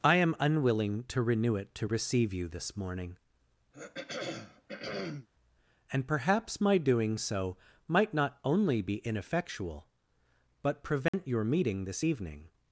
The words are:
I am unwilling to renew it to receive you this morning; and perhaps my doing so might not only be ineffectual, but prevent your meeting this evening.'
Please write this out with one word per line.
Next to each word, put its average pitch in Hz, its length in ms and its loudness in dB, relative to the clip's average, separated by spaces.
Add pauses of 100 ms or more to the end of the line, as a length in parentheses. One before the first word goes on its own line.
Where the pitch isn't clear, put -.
I 156 120 6
am 170 240 4
unwilling 120 680 2
to 127 120 0
renew 117 340 4
it 98 200 -6
to - 100 -2
receive 110 480 0
you 90 160 -4
this 85 260 -10
morning; 92 440 -6 (2750)
and 135 160 -2
perhaps 156 540 0
my 202 160 4
doing 117 400 2
so 95 400 -4 (300)
might 196 260 2
not 147 320 0
only 143 380 2
be 101 140 -2
ineffectual, 107 920 -4 (760)
but 147 220 -4
prevent 151 440 -2
your 117 160 0
meeting 110 420 0
this 95 200 -4
evening.' 85 460 -4 (220)